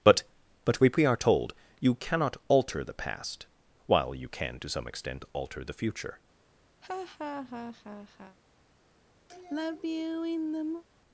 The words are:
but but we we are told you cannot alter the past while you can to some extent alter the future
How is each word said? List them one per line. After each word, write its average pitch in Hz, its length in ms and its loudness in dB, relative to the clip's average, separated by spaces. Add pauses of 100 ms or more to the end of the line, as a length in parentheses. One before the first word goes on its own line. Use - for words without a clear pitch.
but 104 200 10 (420)
but - 140 0
we 131 100 8
we 156 160 4
are 123 120 4
told 71 360 4 (260)
you 127 160 2
cannot 156 420 -4 (100)
alter 131 360 2
the 60 100 -10
past - 520 -8 (400)
while 67 300 4
you 64 140 -10
can 62 300 -8
to 73 100 -10
some 58 180 -6
extent 65 460 -10
alter 67 300 -6
the - 100 -10
future - 480 -6 (4000)